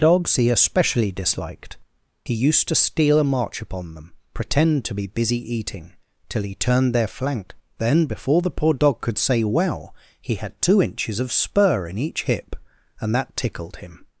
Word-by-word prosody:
Dogs 170 +3 +4
he 120 -1 +3
especially 120 - +3
disliked. 95 -1 -4 0.5
He - - -3
used 135 +7 +3
to 160 - 0
steal 150 -1 +4
a - - +3
march 130 -6 -2
upon 90 -3 -9
them, 80 +2 -18 0.2
pretend 150 -2 +1
to 110 - -4
be 100 0 -4
busy 115 +4 -1
eating, 110 -7 -7 0.3
till 110 - -3
he 100 -1 -7
turned 125 +1 +1
their 115 -2 +3
flank, 120 -3 -6 0.2
then, 150 +8 +2
before 145 +4 0
the 180 - -1
poor 160 -2 +1
dog 145 -2 +2
could 115 -3 -3
say 120 -4 +2
"well," 160 - -1 0.3
he - - -4
had - - -10
two 195 +3 +5
inches 110 - -3
of 125 -1 -3
spur 165 - +2
in 95 +5 -8
each 150 +6 -3
hip; - - -3 0.4
and 110 0 -3
that 130 +2 -2
tickled 90 -8 -5
him. 85 -2 -17
120 Hz, 180 wpm, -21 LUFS, 105-150 Hz, 0.5 s, two